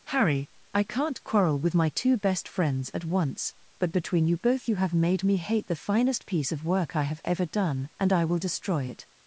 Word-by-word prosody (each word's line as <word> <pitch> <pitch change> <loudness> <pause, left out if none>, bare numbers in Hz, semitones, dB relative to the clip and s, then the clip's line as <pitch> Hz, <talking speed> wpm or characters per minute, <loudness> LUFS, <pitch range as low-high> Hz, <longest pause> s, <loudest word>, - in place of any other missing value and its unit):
"Harry, 145 - +1 0.2
I 205 0 +3
can't 270 +6 -3
quarrel 180 -9 +2
with 170 +4 0
my 165 -2 +4
two 255 - +2
best 195 -3 0
friends 135 -8 -1
at 170 - -5
once, 165 -4 -1 0.2
but 180 -3 0
between 170 -2 +1
you 170 +1 +2
both 245 +6 0
you 220 - +2
have 185 -2 0
made 175 +3 +2
me 195 0 +4
hate 210 +5 -1
the 170 - -1
finest 235 - 0
piece 160 -8 -1
of 155 -1 -4
work 175 -3 0
I 150 - +2
have 155 +2 -4
ever 180 0 0
done, 155 -7 -2
and 195 0 +2
I 175 -3 +4
will 170 +1 +1
destroy 170 -3 -2
it. 125 - -10
175 Hz, 220 wpm, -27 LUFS, 160-200 Hz, 0.2 s, my